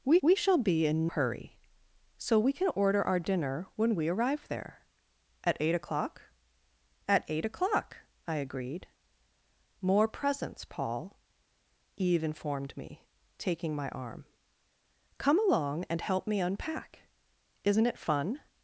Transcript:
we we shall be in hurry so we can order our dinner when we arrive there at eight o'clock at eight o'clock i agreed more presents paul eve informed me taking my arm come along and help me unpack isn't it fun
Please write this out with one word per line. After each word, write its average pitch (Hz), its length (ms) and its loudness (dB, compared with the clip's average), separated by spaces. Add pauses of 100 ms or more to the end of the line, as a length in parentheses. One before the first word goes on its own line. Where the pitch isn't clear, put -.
we 311 160 6
we 349 160 6
shall 381 240 4
be 165 280 2
in 160 220 2
hurry - 540 -2 (560)
so - 220 2
we 240 120 4
can 359 240 0
order 202 300 2
our 180 160 0
dinner 165 560 -2
when 226 180 0
we 156 140 0
arrive 240 400 -2
there - 360 -8 (600)
at 175 160 0
eight 165 160 0
o'clock 165 460 -6 (840)
at 202 220 2
eight 156 160 -2
o'clock 349 540 -2 (280)
i 160 100 -2
agreed 135 520 -6 (920)
more 202 260 4
presents - 560 -4
paul 127 540 -6 (800)
eve 175 260 2
informed 143 540 -6
me - 300 -14 (280)
taking 165 380 -4
my 143 160 -4
arm 127 340 -10 (920)
come 311 200 2
along 170 520 2
and 165 100 -2
help - 260 -2
me 208 140 0
unpack 202 600 -6 (640)
isn't 208 220 4
it 233 140 -2
fun 160 420 -2 (220)